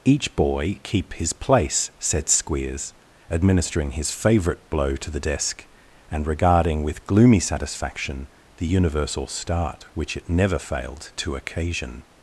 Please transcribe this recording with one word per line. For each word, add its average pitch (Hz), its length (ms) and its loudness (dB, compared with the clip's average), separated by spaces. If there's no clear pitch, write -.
'Each 143 320 2
boy 73 480 0
keep - 300 -2
his - 180 -4
place,' - 680 0
said - 280 -2
Squeers, 65 680 -2
administering 85 640 2
his 71 200 -4
favourite - 580 0
blow 69 260 0
to - 160 -10
the 76 80 -6
desk, - 480 -4
and 76 160 -4
regarding 82 580 2
with 76 220 -4
gloomy 110 340 8
satisfaction 71 880 -6
the 87 100 -4
universal 78 600 2
start 85 680 -4
which - 220 -6
it - 120 -10
never 87 300 2
failed 64 580 -8
to 69 200 -6
occasion. 67 680 -6